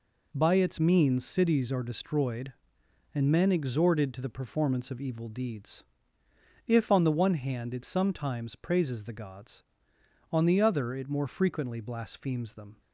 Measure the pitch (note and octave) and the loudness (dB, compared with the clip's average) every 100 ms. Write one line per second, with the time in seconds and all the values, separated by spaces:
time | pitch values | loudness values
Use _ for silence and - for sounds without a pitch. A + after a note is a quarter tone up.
0 | _ _ _ C3 D#3+ F#3+ F#3 - D#3+ F3+ | _ _ _ 0 2 4 2 2 4 6
1 | C#3+ B2+ - - F3 D3 A#2+ B2+ A#2+ A#2 | 6 2 0 0 2 2 0 -4 -4 -8
2 | - D3+ C3 A#2 C3+ _ _ _ _ _ | -4 -2 0 -4 -10 _ _ _ _ _
3 | _ D3 C#3 D#3+ F#3+ F3+ C#3 B2 F3 D#3 | _ 0 4 4 4 2 0 2 2 2
4 | C#3+ B2+ B2 - B2+ D#3 D3 B2+ - B2 | 0 -2 -10 -8 -6 -2 0 0 -4 -8
5 | C3+ A2+ A2+ A2 B2 A2 - - _ _ | -8 -8 -10 -8 -8 -8 -12 -18 _ _
6 | _ _ _ _ _ _ - A3+ - G3 | _ _ _ _ _ _ 4 4 6 4
7 | E3 D3+ G3 E3 C3 B2+ A#2+ B2 - F3+ | 4 4 2 0 -2 -4 -4 -6 -4 -2
8 | G3 F3+ C#3+ A#2+ A#2 - - F3+ D3 A#2 | 0 -2 -4 -4 -8 -12 -2 0 0 -4
9 | G#2+ A2 G2+ F#2+ G#2+ - _ _ _ _ | -8 -12 -12 -14 -18 -20 _ _ _ _
10 | _ _ _ D#3+ E3+ F#3 A3 E3 A#2+ C3+ | _ _ _ 2 4 4 2 2 -4 -6
11 | C3+ C#3+ C#3 - F#3+ - B2+ A#2 G#2+ A#2 | -4 -4 -4 0 -2 0 -6 -6 -8 -8
12 | A2 - C#3 B2 A2+ - G#2 G2+ _ | -10 -8 -6 -6 -6 -12 -20 -20 _